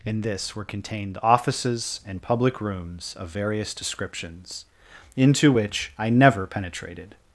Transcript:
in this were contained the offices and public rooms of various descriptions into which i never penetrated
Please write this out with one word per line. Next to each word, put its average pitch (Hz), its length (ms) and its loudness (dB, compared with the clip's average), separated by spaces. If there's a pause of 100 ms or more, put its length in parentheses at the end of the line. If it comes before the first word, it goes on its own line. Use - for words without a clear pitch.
in 110 160 -2
this 104 340 -6
were 104 100 -8
contained 101 500 -8
the 101 100 -8
offices 120 840 2
and 95 160 -8
public 123 380 0
rooms 87 580 -8
of 92 100 -10
various 104 460 -4
descriptions - 880 -10 (520)
into 143 360 6
which 110 480 0
i 110 120 -2
never 120 360 6
penetrated 87 720 -10 (200)